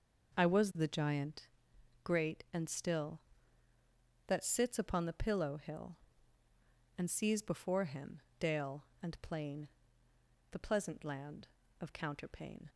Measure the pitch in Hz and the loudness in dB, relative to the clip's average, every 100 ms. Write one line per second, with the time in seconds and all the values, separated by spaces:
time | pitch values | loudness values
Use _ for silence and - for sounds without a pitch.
0 | _ _ _ - 175 190 208 170 156 - | _ _ _ 4 6 8 4 2 2 2
1 | 147 147 143 - - - _ - - - | 2 2 0 -6 -18 -20 _ -20 -20 -12
2 | - 170 160 - - 170 165 - - 165 | 2 2 2 -2 -6 -4 -2 -2 0 0
3 | 147 160 _ - _ _ _ _ _ _ | 0 -6 _ -20 _ _ _ _ _ _
4 | _ _ - 185 - - 247 - 196 180 | _ _ -2 0 2 2 2 0 0 0
5 | 170 - 226 202 147 147 - 156 - 165 | 0 0 0 2 0 -2 -6 -8 -10 -14
6 | - _ - _ _ _ _ _ _ - | -20 _ -20 _ _ _ _ _ _ -4
7 | 180 - 214 214 - 160 - 185 180 135 | -2 2 2 2 0 -4 2 2 2 -4
8 | 139 151 _ _ 165 151 139 143 - - | -10 -12 _ _ 2 2 0 -6 -12 -8
9 | 175 - - 160 147 143 147 _ _ _ | -8 -8 -6 -4 -4 -6 -10 _ _ _
10 | _ _ _ _ _ - - 208 190 - | _ _ _ _ _ -10 0 0 0 -6
11 | 151 139 143 151 - _ _ _ 170 - | -6 -6 -8 -12 -16 _ _ _ -12 -4
12 | 156 147 - - 135 - - | -4 -4 -10 -10 -12 -12 -16